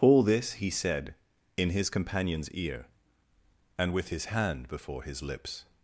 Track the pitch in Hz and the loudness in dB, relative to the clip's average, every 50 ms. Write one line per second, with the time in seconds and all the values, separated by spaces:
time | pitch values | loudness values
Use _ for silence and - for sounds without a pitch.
0 | - 127 139 135 113 104 110 120 127 - - - 98 95 - - - 92 80 71 | 10 10 8 8 8 6 4 2 0 -6 -6 -4 -4 -4 -2 -2 -2 -2 -2 -2
1 | 71 - - _ _ _ _ _ _ _ _ - 92 87 85 98 95 - - 101 | -6 -10 -16 _ _ _ _ _ _ _ _ 0 0 2 2 0 0 0 -2 -4
2 | 87 - 95 95 95 90 82 78 73 - - 90 90 78 65 60 - - _ _ | -4 -2 -2 -2 0 0 -2 -4 -6 -8 -6 -6 -4 -4 -6 -6 -10 -16 _ _
3 | _ _ _ _ _ _ _ _ _ _ _ _ _ _ _ - 90 90 87 92 | _ _ _ _ _ _ _ _ _ _ _ _ _ _ _ -2 0 0 0 -2
4 | 90 - 87 78 - - 104 113 107 95 76 67 - - - - - - 69 64 | -2 -2 -6 -8 -6 -4 -2 -2 -2 -2 -4 -6 -8 -10 -10 -10 -8 -10 -10 -8
5 | - 73 69 65 73 69 67 - - - - - - _ _ _ | -8 -10 -10 -8 -8 -8 -8 -8 -10 -14 -14 -14 -16 _ _ _